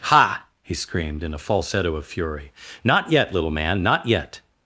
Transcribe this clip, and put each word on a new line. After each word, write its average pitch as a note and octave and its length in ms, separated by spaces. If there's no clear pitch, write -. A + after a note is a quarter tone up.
"Ha!" A#2 400
he - 100
screamed D#2 500
in D#2+ 100
a D2+ 40
falsetto F#2 580
of D2 100
fury, D2+ 460
"not E3 280
yet, C#3+ 220
little D#2+ 180
man, E2 320
not C3+ 220
yet!" G#2 360